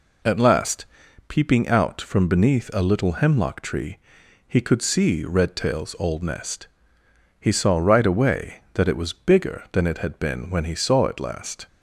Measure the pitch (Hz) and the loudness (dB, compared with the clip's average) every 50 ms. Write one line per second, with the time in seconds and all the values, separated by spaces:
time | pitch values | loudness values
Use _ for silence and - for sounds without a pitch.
0 | _ _ _ _ _ 113 98 95 120 123 98 - - - - - - _ _ _ | _ _ _ _ _ -2 0 4 4 4 4 4 0 -4 -10 -10 -12 _ _ _
1 | - _ _ - _ _ - 151 151 - 135 117 - - 117 113 82 - - - | -20 _ _ -20 _ _ -2 -2 2 2 2 2 2 2 2 2 2 0 -4 -12
2 | - - - 101 92 82 90 87 98 135 143 120 - - - 101 90 92 101 104 | -12 -2 2 2 2 4 4 4 4 4 4 0 -2 -4 -4 -2 2 2 0 2
3 | 101 90 85 - 147 156 151 127 82 67 - - - - - 76 60 76 104 _ | 0 -2 0 0 2 2 2 2 0 -2 -6 -10 -10 -6 -6 -6 -6 -6 -10 _
4 | _ _ - - _ _ _ _ _ _ - 123 120 - 135 117 - - - 190 | _ _ -20 -20 _ _ _ _ _ _ -2 -2 2 2 0 0 0 -2 0 0
5 | 196 170 92 78 78 80 87 92 90 85 - - - 80 - 80 - - - - | 0 0 0 -2 -4 0 2 2 0 0 -2 -4 -4 -4 -4 -4 -8 -10 -8 -4
6 | 98 85 80 80 87 82 62 - - - - - - _ _ _ _ _ _ _ | -2 -2 -2 -2 -4 -6 -6 -8 -8 -12 -12 -12 -14 _ _ _ _ _ _ _
7 | _ _ _ _ _ _ _ _ - 113 101 - - 104 90 82 82 95 110 120 | _ _ _ _ _ _ _ _ -2 -2 0 2 2 2 2 2 4 4 4 4
8 | 113 98 90 101 135 131 80 50 50 - - - _ _ _ - 92 90 67 - | 4 2 2 2 0 0 0 -2 -6 -12 -18 -20 _ _ _ 0 0 0 0 -2
9 | 85 85 - _ _ - 185 190 - - - - - - - 92 85 85 80 - | -6 -8 -8 _ _ 4 4 4 4 -2 -10 -10 -16 -4 -2 0 0 0 -2 -2
10 | - 82 73 _ 85 76 64 62 60 87 92 87 78 82 80 - - - 131 135 | -6 -8 -6 _ -4 -4 -4 -6 -6 -4 -2 -2 -2 -2 -4 -6 -2 0 2 2
11 | 101 - - - 69 60 53 50 - - - - - _ _ _ | 2 0 -2 -6 -8 -8 -8 -10 -12 -14 -14 -14 -18 _ _ _